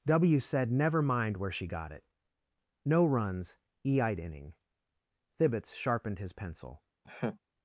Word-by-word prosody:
W. 160 0 +6
said 130 -1 0
never 155 +4 +3
mind 120 -6 +1
where 95 0 -4
she 95 +1 -4
got 80 -2 -7
it. 75 - -17 0.8
NO 165 +4 +6
RUNS. 105 - 0 0.3
E 135 0 +3
eyed 110 -5 +1
INNING: 80 -2 -11 0.8
Thibbets - - +1
sharpened 110 -4 -2
his 95 -3 -8
pencil. 90 -4 -11
110 Hz, 135 wpm, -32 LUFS, 90-140 Hz, 0.8 s, W